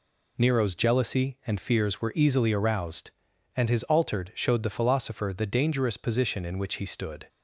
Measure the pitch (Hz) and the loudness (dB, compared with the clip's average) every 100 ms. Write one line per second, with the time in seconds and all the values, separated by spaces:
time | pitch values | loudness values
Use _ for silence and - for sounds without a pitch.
0 | _ _ _ - 123 120 104 - 117 127 | _ _ _ 0 2 4 2 2 2 4
1 | 123 135 131 - - 101 - 117 104 - | 2 0 -2 -4 -4 -4 2 2 2 -2
2 | 113 170 147 131 113 104 110 107 85 - | -4 2 2 4 2 2 2 0 -4 -6
3 | - _ _ _ _ - 117 117 - 156 | -10 _ _ _ _ -2 0 0 2 0
4 | 156 101 90 - - 120 107 - 120 131 | 2 -4 -4 -4 0 0 0 0 0 2
5 | - - 101 92 101 123 156 139 131 - | -2 -4 -4 -2 -2 0 0 0 -2 -2
6 | - 113 123 - 87 95 98 - 98 - | -2 0 0 -2 -4 -4 -4 -4 -4 -4
7 | 87 78 - _ | -6 -10 -16 _